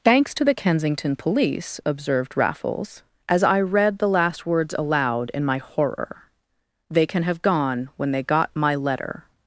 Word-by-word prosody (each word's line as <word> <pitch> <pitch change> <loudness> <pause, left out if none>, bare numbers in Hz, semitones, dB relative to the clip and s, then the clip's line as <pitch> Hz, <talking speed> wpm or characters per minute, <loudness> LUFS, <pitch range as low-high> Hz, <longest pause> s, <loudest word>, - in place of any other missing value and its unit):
"Thanks 260 +5 +6
to 295 - 0
the 285 -1 +5
Kensington 155 - 0
police," 175 - -1
observed 140 -3 -2
Raffles, - - -2 0.2
as 175 +2 +3
I 195 0 +5
read 205 +1 +2
the 205 0 +1
last 175 -3 +1
words 165 -2 0
aloud 130 -6 0
in 145 - -2
my 130 -1 +1
horror. 130 - -4 0.7
"They 160 0 +4
can 175 +1 -2
have 175 -1 -2
gone 135 -9 0
when 140 - -2
they 135 -1 -1
got 155 +4 +1
my 150 -1 +2
letter." 140 -2 -4
155 Hz, 165 wpm, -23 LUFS, 140-185 Hz, 0.7 s, Thanks